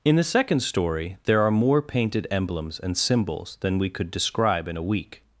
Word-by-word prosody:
In 150 +1 +5
the 170 - +5
second 180 - +2
story 85 -4 -2
there 110 -1 +5
are 110 - +4
more 125 +7 +4
painted 115 -7 -2
emblems 85 -5 -3
and 90 -1 -5
symbols 105 -3 0
than 95 0 0
we 95 -1 -1
could 85 - -5
describe 95 -2 0
in 85 - -7
a 80 - -6
week. 95 0 -4
100 Hz, 200 wpm, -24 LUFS, 85-120 Hz, -, In